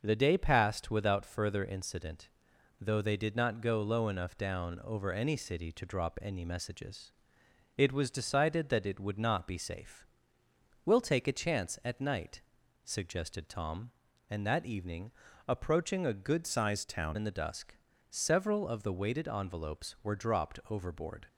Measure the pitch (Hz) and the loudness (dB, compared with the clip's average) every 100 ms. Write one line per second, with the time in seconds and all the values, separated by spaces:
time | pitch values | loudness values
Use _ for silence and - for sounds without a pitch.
0 | 104 107 135 185 - 127 104 107 - 110 | 2 4 6 4 6 6 6 2 -2 2
1 | 104 101 - - 104 101 95 95 - 90 | 4 2 0 -2 0 0 -2 -4 -6 -6
2 | 80 78 - _ _ _ _ _ 98 107 | -8 -10 -16 _ _ _ _ _ 0 2
3 | 104 104 110 113 120 113 117 110 104 113 | 2 2 2 2 2 2 2 2 2 2
4 | 110 92 90 - 98 92 87 87 - 107 | 2 0 -4 -2 -2 0 -2 -6 -4 -2
5 | 98 90 135 147 - 85 82 - 90 95 | 0 0 0 0 -4 -4 -6 -8 -6 -2
6 | 85 - 101 95 85 87 - 85 - 98 | -2 -2 -6 -4 -4 -4 -6 -10 -12 -12
7 | - _ _ _ _ _ _ - 139 135 | -18 _ _ _ _ _ _ 2 4 4
8 | 131 - - 139 156 165 147 113 98 95 | 0 -2 0 4 4 2 2 2 0 -4
9 | 101 101 117 101 87 90 - 85 - - | -4 0 2 0 -2 -6 -6 -10 -12 -20
10 | - _ _ _ _ _ _ _ - 233 | -20 _ _ _ _ _ _ _ 4 4
11 | - 131 143 131 170 139 90 - 120 117 | 6 2 2 0 0 0 0 -4 -6 -2
12 | 139 120 - - _ _ _ _ - - | -2 -2 -4 -14 _ _ _ _ -6 -6
13 | 87 90 80 - 76 - 80 82 120 _ | -4 -4 -4 -8 -8 -6 -4 -4 -8 _
14 | _ _ _ 104 101 147 - 104 87 85 | _ _ _ -4 0 0 0 -6 -4 -8
15 | 107 - - - - 127 - 160 165 190 | -8 -16 -20 -12 -4 -2 2 2 2 0
16 | 160 98 95 165 165 127 107 104 - - | 0 -2 0 -2 0 0 2 0 -4 -4
17 | 78 90 107 92 78 - - - _ _ | -2 -2 -2 -2 -4 -6 -16 -20 _ _
18 | _ - - 170 202 208 202 113 104 92 | _ -4 2 2 4 0 0 -2 -2 0
19 | 101 135 160 107 95 87 78 76 - - | 0 0 -2 -2 -2 -4 -4 -6 -10 -8
20 | 104 104 113 101 76 - - 107 90 80 | -4 -2 2 2 2 -6 -6 -4 -4 -6
21 | 80 - - | -8 -8 -14